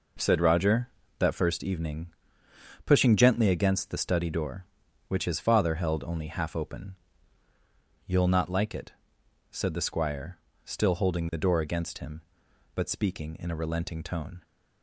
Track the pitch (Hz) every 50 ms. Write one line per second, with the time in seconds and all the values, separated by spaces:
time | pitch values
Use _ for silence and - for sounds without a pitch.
0 | _ _ _ - - - 92 80 85 82 82 87 95 101 110 120 123 - _ _
1 | _ _ _ _ 95 82 76 - 92 87 - - - 92 92 80 82 78 76 78
2 | 85 85 _ _ _ _ _ _ _ _ - - - - - - - - 147 127
3 | - 123 110 98 120 127 110 117 110 101 92 82 98 95 95 - - _ - -
4 | - - 92 85 85 85 78 82 78 69 60 92 90 _ _ _ _ _ _ _
5 | _ _ 95 92 - 92 80 - - 113 117 107 87 85 80 82 90 80 80 78
6 | 71 82 85 82 78 78 - - 82 78 - 82 76 - - 58 - 98 95 _
7 | _ _ _ _ _ _ _ _ _ _ _ _ _ _ _ _ _ _ _ _
8 | _ - 92 92 90 90 92 92 82 76 92 95 107 - - 73 - - _ _
9 | _ _ _ _ _ _ _ _ _ _ - - - 92 80 85 - - - 82
10 | 80 76 73 69 69 87 92 _ _ _ _ _ _ - - - 107 98 90 -
11 | 101 95 85 87 82 82 - 78 87 92 90 82 78 78 85 85 85 - - -
12 | 76 76 76 78 _ _ _ _ _ _ _ _ _ _ _ 95 90 - - _
13 | 107 95 - - 78 78 82 - - 87 82 78 80 80 82 85 85 - 85 80
14 | 78 - 87 85 76 82 90 87 _ _ _ _ _ _ _ _